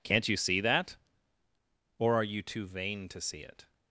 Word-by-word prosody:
Can't 110 +3 +4
you 105 -3 +2
see 95 +1 +3
that? 115 +3 +2 1.0
or 115 0 +4
are 115 - +3
you 105 0 -4
too 110 +1 -7
vain 95 +1 -6
to - - -14
see - - -4
it? - - -18
105 Hz, 185 wpm, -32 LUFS, 95-110 Hz, 1.0 s, Can't